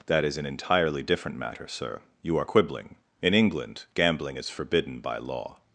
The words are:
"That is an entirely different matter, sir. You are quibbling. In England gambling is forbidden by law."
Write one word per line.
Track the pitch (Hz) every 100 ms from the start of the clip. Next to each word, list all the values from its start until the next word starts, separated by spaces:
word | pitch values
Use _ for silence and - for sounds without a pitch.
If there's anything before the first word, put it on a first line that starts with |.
| -
"That | 80
is | 76 71
an |
entirely | 71 69 - 90 80 71
different | 67 87 - 65
matter, | 58 - -
sir. | - 62 50 _ _
You | 82 80
are |
quibbling. | 65 110 80 62 - - _ _
In | 90
England | 104 107 78 57 - -
gambling | - 85 78 69 65
is | -
forbidden | - 78 85 71 62
by | 64 57
law." | 62 64 - - _